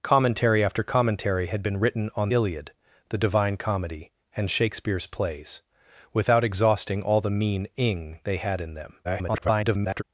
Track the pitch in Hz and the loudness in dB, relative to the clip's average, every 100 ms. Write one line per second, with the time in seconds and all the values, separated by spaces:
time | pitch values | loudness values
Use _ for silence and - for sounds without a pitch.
0 | - 139 127 110 117 107 101 - - 127 | 4 4 4 2 2 4 2 0 0 0
1 | 117 104 104 92 90 107 98 98 117 113 | 0 0 -2 -2 -2 -4 -4 0 0 0
2 | 107 - 104 120 104 78 73 _ _ _ | -6 -4 0 0 0 -4 -12 _ _ _
3 | _ 104 107 104 101 98 - 98 87 80 | _ -2 2 4 2 0 -2 -2 -4 -8
4 | 78 _ _ - 101 - 113 - - 92 | -14 _ _ -4 -2 0 0 0 -2 -2
5 | - - 92 73 76 - _ _ _ - | -4 -4 -4 -4 -8 -10 _ _ _ -20
6 | - 113 107 117 113 92 110 104 - 98 | -4 -2 4 4 4 2 2 2 0 -4
7 | 101 107 104 101 107 98 98 - 120 90 | 2 0 2 0 0 0 -4 -2 -2 -2
8 | 78 82 - 92 101 92 82 78 73 - | -6 -8 -6 -4 -2 -4 -6 -10 -14 -10
9 | - 92 90 110 - 107 107 101 98 - | -6 -4 -2 -2 0 2 2 0 0 -4
10 | - | -6